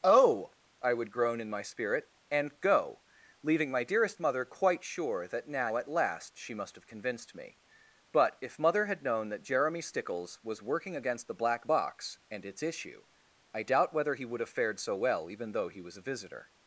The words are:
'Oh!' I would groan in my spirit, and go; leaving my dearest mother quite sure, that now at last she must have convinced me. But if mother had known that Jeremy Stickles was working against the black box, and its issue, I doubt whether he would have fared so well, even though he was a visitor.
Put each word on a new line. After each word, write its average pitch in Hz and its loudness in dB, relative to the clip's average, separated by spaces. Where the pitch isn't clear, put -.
'Oh!' 185 6
I 123 2
would 117 -4
groan 117 2
in 110 -6
my 104 -4
spirit, 107 -4
and 147 -2
go; 151 2
leaving 151 2
my 127 0
dearest 202 0
mother 131 0
quite 180 2
sure, 104 -4
that 117 -6
now 127 -2
at 120 -4
last 131 -4
she - -10
must 101 -8
have - -20
convinced 113 -8
me. 71 -16
But 131 4
if - -10
mother 175 4
had 185 -4
known 113 0
that 104 -6
Jeremy 151 0
Stickles 90 -6
was 110 -6
working 156 -4
against 123 -4
the 98 -8
black 117 0
box, - 0
and 101 -10
its 98 -8
issue, 90 -6
I 110 -4
doubt 139 4
whether 147 2
he 127 -4
would 117 -6
have 113 -2
fared 110 0
so 107 -2
well, 95 0
even 107 -8
though 101 -2
he 95 -12
was 87 -14
a 98 -16
visitor. 98 -10